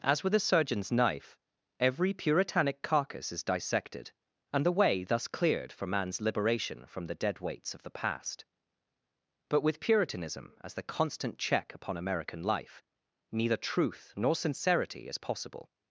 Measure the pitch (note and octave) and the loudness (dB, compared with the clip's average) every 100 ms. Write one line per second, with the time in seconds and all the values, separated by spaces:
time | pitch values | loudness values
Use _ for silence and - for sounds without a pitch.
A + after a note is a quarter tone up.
0 | C3 D3 F#3+ G#3 - F3 D3+ G#2+ G2 A#2+ | 2 2 2 0 4 2 4 0 2 4
1 | A#2 D2 - - _ _ _ _ C3 C3 | 4 0 -10 -20 _ _ _ _ 2 2
2 | F#3 G3 D#3 D#3 G3 F3+ C#3+ C3+ - D#3 | -2 0 2 4 2 2 0 -2 2 2
3 | C#3 C#2 - E2+ - F#2 - A2 - - | 2 -8 -8 -6 -2 -2 0 -2 -2 -12
4 | - _ _ _ _ C#3 D3+ F3 F#3 F#2+ | -12 _ _ _ _ 0 2 4 4 2
5 | F2+ A#2+ - - E3+ F2+ C2 - F#2 G2 | 0 -2 -2 0 2 2 -2 -6 -2 0
6 | F#2 F#2 G#2+ G#2+ G#2 A#2 - A#1+ B1 F#2+ | -2 -2 0 2 0 0 -2 -8 -10 -8
7 | E2 E2+ G#2+ F#2 F2+ C#2+ - - - - | -6 -2 -2 -2 -6 -6 -10 -12 -12 -4
8 | G#2+ C#2 - - - _ _ _ _ _ | -4 -4 -10 -12 -18 _ _ _ _ _
9 | _ _ _ _ _ D3 D3+ D3+ - A3 | _ _ _ _ _ 2 2 0 2 2
10 | F#3 F#2+ E2 - - _ F2+ - - - | 2 -2 -6 -8 -12 _ -10 -8 -6 0
11 | D#3+ - B2 - - A#2+ - - - F2 | -2 0 -6 -4 0 0 0 -10 -6 -4
12 | F#2 F2+ D#2 E2+ F2+ G2 - - _ _ | -2 -2 -4 -4 0 -2 -4 -20 _ _
13 | _ _ _ A2+ A2+ A2 - - C#3 - | _ _ _ 0 2 0 0 0 0 -2
14 | - - A#2+ D#3+ D#3 C#3 - E3+ G2 - | -12 0 0 2 -2 0 2 2 0 -8
15 | A1 - - A2+ - - - _ _ | -10 -8 -6 -6 -6 -12 -16 _ _